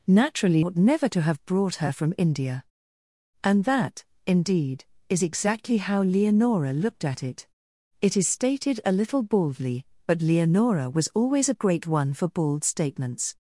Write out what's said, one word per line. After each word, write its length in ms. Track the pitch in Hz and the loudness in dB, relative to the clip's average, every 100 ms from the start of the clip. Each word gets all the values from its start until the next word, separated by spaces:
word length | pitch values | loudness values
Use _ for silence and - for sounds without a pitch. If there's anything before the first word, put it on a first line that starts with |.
| - | 6
Naturally 580 | 196 285 - 190 160 | 4 4 0 2 2
ought 160 | 170 175 | 2 2
never 320 | 208 311 240 | 2 2 0
to 120 | 185 | 0
have 240 | 160 151 | 0 -2
brought 320 | - 185 196 - | -2 -2 -2 -2
her 160 | 143 | -6
from 220 | 139 151 - | -2 -4 0
India." 480 | 170 139 131 131 - _ _ _ _ _ _ _ | 0 0 -4 -6 -12 _ _ _ _ _ _ _
And 200 | 196 202 | 0 2
that, 400 | 190 269 185 - _ _ - | 2 0 -2 -6 _ _ 0
indeed, 580 | 180 165 185 139 131 - - _ | 0 2 0 -2 -6 -14 -20 _
is 140 | 180 | -2
exactly 560 | 175 - 202 220 - 226 | -2 -2 -2 -2 -2 -2
how 240 | 185 202 | 0 0
Leonora 720 | 190 185 208 208 240 208 135 | 2 2 2 4 2 2 0
looked 320 | 139 214 _ | -2 -4 _
at 180 | 147 131 | -6 -4
it. 240 | 131 139 - _ _ _ _ _ | -8 -10 -18 _ _ _ _ _
It 160 | 202 202 | 0 2
is 120 | 175 | -2
stated 520 | - 254 277 285 233 | -2 -2 0 -2 -2
a 80 | 196 | 0
little 300 | 190 220 277 | 0 0 -2
baldly, 600 | 214 208 160 131 131 123 - - - | 0 0 0 -2 -4 -6 -10 -12 -4
but 160 | 165 | 0
Leonora 680 | 160 165 165 180 240 180 127 | 2 2 4 2 2 0 -2
was 200 | 156 160 | -2 -2
always 340 | 214 247 277 277 | -2 0 0 0
a 60 | |
great 320 | 254 202 170 165 | 0 0 0 0
one 280 | 156 143 | 0 0
for 140 | 139 175 | -2 -4
bald 360 | - 151 147 | -2 -2 -2
statements. 720 | - - 151 - 127 120 - - _ | -4 -2 -4 -4 -8 -6 -10 -10 _